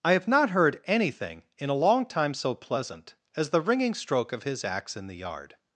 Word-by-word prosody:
I 170 +2 +5
have 185 +1 +2
not 280 +3 +5
heard 175 -6 +3
anything 135 - -1 0.2
in 140 - -5
a 140 - +1
long 220 - +4
time 150 - -1
so 130 -2 -3
pleasant 80 -4 -7 0.2
as 155 -1 -2
the 170 - +4
ringing 240 +6 +1
stroke 125 - -2
of 125 - -6
his 140 -2 -5
axe 100 +2 -5
in 100 - -11
the 95 -1 -13
yard. 85 -6 -11
145 Hz, 220 wpm, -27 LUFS, -, 0.2 s, I